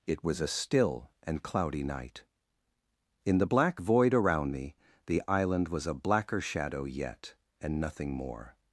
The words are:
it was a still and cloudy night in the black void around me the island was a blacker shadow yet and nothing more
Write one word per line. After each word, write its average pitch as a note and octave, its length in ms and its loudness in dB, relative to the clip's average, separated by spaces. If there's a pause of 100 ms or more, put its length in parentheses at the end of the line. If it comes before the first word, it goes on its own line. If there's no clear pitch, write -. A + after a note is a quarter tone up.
it D#2+ 160 -2
was D#2+ 180 0
a D2+ 60 0
still F2 640 0 (140)
and D#2+ 200 -4
cloudy D2+ 400 -2
night C2+ 400 -8 (1000)
in F#2 120 6
the F#2+ 80 6
black B2+ 380 2
void A#2+ 340 4
around D#2+ 420 2
me C#2 240 -8 (300)
the E2 220 0
island F#2 400 2
was D#2+ 180 -4
a D#2 80 -2
blacker G2+ 480 0
shadow D2 440 -4
yet C2 500 -8 (260)
and D#2 180 -2
nothing D2+ 320 -4
more B1 440 -10 (160)